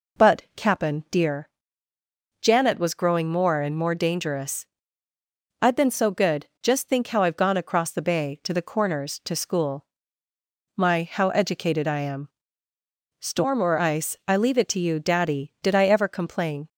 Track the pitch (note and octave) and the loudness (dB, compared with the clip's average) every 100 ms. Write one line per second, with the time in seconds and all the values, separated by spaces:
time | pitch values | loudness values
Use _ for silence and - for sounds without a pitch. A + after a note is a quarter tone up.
0 | _ _ G#3+ - _ - A3 F#3 D#3 D3+ | _ _ 4 4 _ -4 -2 0 -2 -4
1 | - F3+ D#3+ C#3+ D3+ _ _ _ _ _ | -2 0 0 -2 -12 _ _ _ _ _
2 | _ _ _ _ - A#3 C4 - E3+ - | _ _ _ _ 2 4 2 0 -4 0
3 | F3 E3+ D#3+ E3+ F3+ D3+ D3 D#3 E3 E3+ | 0 0 0 0 0 0 -2 -2 -2 0
4 | E3+ F3 E3 C#3 C#3 - - _ _ _ | -2 -2 -4 -6 -6 -10 -12 _ _ _
5 | _ _ _ _ _ _ A#3+ B3+ C4+ - | _ _ _ _ _ _ 2 4 0 2
6 | A3 F3+ F#3 D3 - _ - C4 - B3+ | -2 2 0 0 -6 _ 0 0 0 -2
7 | A#3 A3+ F3+ D#3+ F#3+ F#3+ - F3 E3 - | 0 0 0 2 0 0 0 -2 -2 -4
8 | D#3+ E3+ C#3+ D3 - F3 - A3 G3+ D3+ | -2 0 -2 -6 -4 -4 -2 -2 0 -2
9 | C#3+ - - E3+ - F3+ D3 C3+ _ _ | -6 -10 -8 -6 -2 -2 -2 -4 _ _
10 | _ _ _ _ _ _ _ - F3+ E3+ | _ _ _ _ _ _ _ -2 0 0
11 | E3 - F#3+ - F#3+ F3+ E3+ D3+ D3+ D3 | -2 -2 0 0 -2 -2 -2 -2 -2 -2
12 | C#3+ C#3 C#3+ _ _ _ _ _ _ _ | -4 -8 -12 _ _ _ _ _ _ _
13 | _ _ - - C4 C4 F3 D#3+ E3+ D#3 | _ _ -6 -2 0 2 2 2 0 0
14 | - - - G3 A#3+ B3+ G3+ F#3+ F3 D#3 | -4 -8 0 2 2 2 0 -2 0 0
15 | D#3 F3 E3+ C#3+ C3+ _ F#3+ G3 G3 G#3 | 0 0 0 -2 -6 _ 0 2 4 4
16 | G3+ - E3+ - E3 D3 D#3 | 2 -2 -6 -4 -4 -6 -10